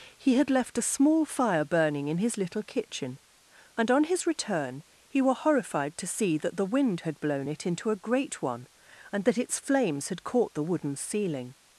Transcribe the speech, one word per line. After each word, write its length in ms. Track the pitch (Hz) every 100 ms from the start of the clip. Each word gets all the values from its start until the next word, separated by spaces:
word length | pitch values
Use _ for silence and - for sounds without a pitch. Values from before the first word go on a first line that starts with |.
| - -
He 180 | 277
had 140 | 247 285
left 280 | 262 233 -
a 100 | -
small 380 | - 285 320
fire 400 | 302 - 240 165
burning 420 | 151 170 156 143 143
in 100 | 170
his 200 | 226 214
little 260 | 180 214
kitchen, 560 | - 254 - - 131 131 _ _ _ - - -
and 140 | 226
on 140 | 262
his 200 | 302 359
return 580 | - 311 - 175 135 131 - _ _
he 140 | 269
were 140 | 262
horrified 640 | - 311 285 - 156 143 -
to 100 | 175
see 300 | - 208 156
that 200 | - 175
the 80 |
wind 360 | 190 262 269 175
had 180 | 165 147
blown 300 | 151 139 139
it 180 | 151 185
into 240 | 175 -
a 60 | 180
great 460 | 220 254 269 -
one, 260 | 139 120 127 _ - - -
and 120 | 208 196
that 120 | 226
its 220 | - -
flames 500 | - 277 214 143 -
had 140 | 175
caught 300 | - 165 170
the 100 | -
wooden 320 | 156 165 147 139
ceiling. 600 | - 214 190 139 123 - _